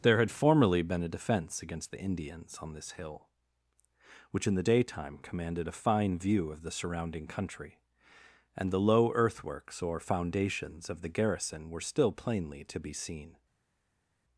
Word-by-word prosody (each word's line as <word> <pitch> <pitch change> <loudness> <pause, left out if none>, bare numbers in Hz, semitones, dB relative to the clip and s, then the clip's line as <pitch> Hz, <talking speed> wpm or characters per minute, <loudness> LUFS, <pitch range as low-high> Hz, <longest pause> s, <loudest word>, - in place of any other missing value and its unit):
There 115 -1 +8
had 115 -3 +4
formerly 140 - +7
been 85 +1 -2
a 85 - -3
defense - - -1
against 85 +1 -9
the - - -11
Indians 85 -6 -6
on 80 +1 -10
this 75 0 -10
hill, 75 -1 -12 1.0
which - - -1
in 100 - +4
the 90 - +1
daytime 90 - +2
commanded 85 0 -5
a - - -9
fine 105 -5 +3
view 95 -3 +1
of 75 +1 -12
the 80 - -8
surrounding 85 -2 -5
country, - - -8 0.7
and 95 -1 -2
the 95 - +2
low 115 +3 +6
earthworks 115 -5 -1
or 85 -2 -2
foundations 95 +2 -2
of - - -8
the 85 - -6
garrison 85 -5 -1
were 85 -1 -8
still - - +3
plainly 80 - -4
to - - -8
be 75 - -10
seen. 80 +1 -8
85 Hz, 165 wpm, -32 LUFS, 80-105 Hz, 1.0 s, There